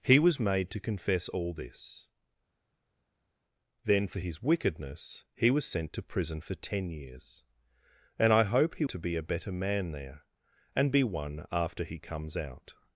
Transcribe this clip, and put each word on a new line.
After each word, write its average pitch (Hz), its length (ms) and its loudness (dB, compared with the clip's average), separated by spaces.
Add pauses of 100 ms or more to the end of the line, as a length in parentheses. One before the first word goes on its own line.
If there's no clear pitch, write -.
He 131 160 8
was 156 220 6
made 95 320 2
to - 80 -6
confess 98 500 0
all 87 240 -2
this. - 540 -10 (1800)
Then 101 240 4
for - 120 -6
his 87 240 -4
wickedness 87 840 -2 (100)
he - 160 4
was 143 160 0
sent 80 280 -2
to 98 80 -6
prison 80 380 -4
for - 140 -8
ten 95 360 -4
years, 67 540 -12 (720)
and 113 140 6
I 110 120 8
hope 127 320 2
he 160 140 0
to 92 80 -6
be 85 180 -2
a 82 60 0
better 85 300 -2
man 95 400 -2
there, 69 340 -10 (500)
and 135 160 2
be 139 120 4
one 78 460 -4
after 85 340 0
he 82 140 -6
comes 78 380 -8
out. 69 380 -8 (220)